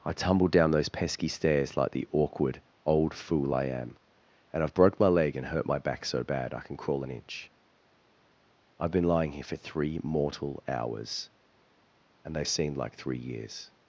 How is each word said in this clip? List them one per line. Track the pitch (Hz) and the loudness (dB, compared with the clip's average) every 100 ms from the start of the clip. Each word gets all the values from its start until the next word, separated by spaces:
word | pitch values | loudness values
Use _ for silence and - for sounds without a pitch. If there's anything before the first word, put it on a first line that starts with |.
I | 78 | -4
tumbled | 82 90 95 90 | -2 2 4 6
down | 87 80 | 6 6
those | 78 76 | 4 0
pesky | - 85 - 80 | -2 -4 -2 -4
stairs | - 82 73 69 - | 0 2 2 2 0
like | 67 | -2
the | 65 - | -2 -2
awkward | 76 73 - 69 - _ _ | 0 0 0 -2 -2 _ _
old | - 78 80 | 2 2 2
fool | - - 80 69 | -2 -2 0 2
I | 65 | 0
am | 67 64 60 - _ _ _ _ _ | -2 -4 -8 -14 _ _ _ _ _
and | 80 | -2
I've | 78 | 0
broke | - 92 - | 6 6 6
my | 101 | 4
leg | 87 76 69 | 4 2 -2
and | 65 | -4
hurt | 78 - | -4 -2
my | 71 | -2
back | 69 64 | -2 -6
so | - 64 | -4 -4
bad | 60 67 64 | -2 -4 -4
I | 64 | -8
can | - 71 | -10 -8
crawl | - 69 | -4 -4
an | 67 | -4
inch. | 60 - - - _ _ _ _ _ _ _ _ _ _ _ _ _ | -10 -12 -16 -16 _ _ _ _ _ _ _ _ _ _ _ _ _
I've | 82 | 0
been | 87 | 2
lying | 85 85 78 | 4 4 2
here | 71 | -4
for | 65 | -8
three | - - 78 76 80 | -10 -6 -4 -2 -2
mortal | 73 78 73 - 71 67 - | -2 0 0 -2 -8 -6 -6
hours | 64 58 53 57 - - _ _ _ _ _ _ _ _ _ | -4 -4 -6 -8 -10 -10 _ _ _ _ _ _ _ _ _
and | 78 | -8
they've | 78 | -4
seemed | 71 - 76 69 | -2 0 0 -2
like | 57 | -6
three | - 67 64 | -6 -6 -6
years. | 62 58 55 - - _ | -6 -10 -10 -14 -18 _